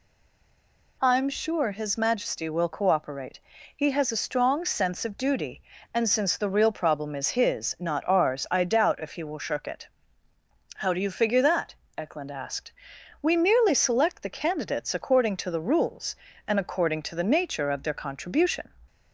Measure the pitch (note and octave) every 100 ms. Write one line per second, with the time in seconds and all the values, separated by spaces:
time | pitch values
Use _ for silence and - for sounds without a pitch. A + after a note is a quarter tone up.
0 | _ _ _ _ _ _ _ _ _ _
1 | B3+ B3+ C4+ - - E4 A#3 G3 G#3+ A3
2 | A3+ A3+ - - D#3+ D#3+ E3+ - G3 D#3
3 | - C#3 C3 - _ - - _ C#4+ C4+
4 | C4+ A3 - B3+ B3 D4 F4 - F#3 F3+
5 | A3+ G3+ C4+ C4 C#3 B2 _ - - A#3
6 | A3+ A3 F#3+ - G3+ G3+ A3 G#3 E3+ D3
7 | D3+ C#3+ C#3 A#3+ G#3+ B2 A2+ - F3 D3
8 | - F#3+ D3 C3+ - F#3 F3+ A3 F#3+ -
9 | D#3+ - D#3 D3+ - D3 - - - _
10 | _ _ _ _ _ _ _ - F#3+ F3+
11 | G3+ - A3+ B3 C#4 E4+ - - _ -
12 | D#3 D3+ C#3 C#3+ B2+ - - _ - -
13 | - - D4+ E4+ F4 A#4 A4 C#4+ - A#3+
14 | E4 - F#3+ - D#4 F#4 F#3 B2 - -
15 | - C4 A3+ F#3+ F#3+ E3 E3 E4 E3 -
16 | - - - - - G#3 F#3 - E3 D#3
17 | - E3 F#3 D#4+ F#4 - C#3+ C#3 D#3 D3
18 | C#3+ C#3 F3 A#3+ F4 - - - - _
19 | _